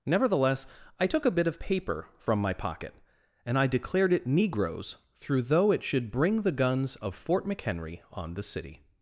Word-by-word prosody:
Nevertheless, 135 - +3 0.3
I 185 - +4
took 305 +7 0
a 250 - +5
bit 170 -1 +2
of 165 0 -4
paper 190 -2 -3
from 110 -2 0
my 95 -2 0
pocket, - - -7 0.5
and 120 +3 0
I 135 - +5
declared 180 +9 +1
it 175 - +2
negroes 135 - 0 0.2
through 135 -2 -1
though 165 - +4
it - - 0
should 120 -6 -1
bring 180 - +2
the 195 -3 +2
guns 130 0 +1
of 100 -5 -7
Fort 185 +4 -1
McHenry 85 - -5
on 85 -3 -9
the 100 - -6
city. 105 - -3
135 Hz, 185 wpm, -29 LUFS, 110-185 Hz, 0.5 s, a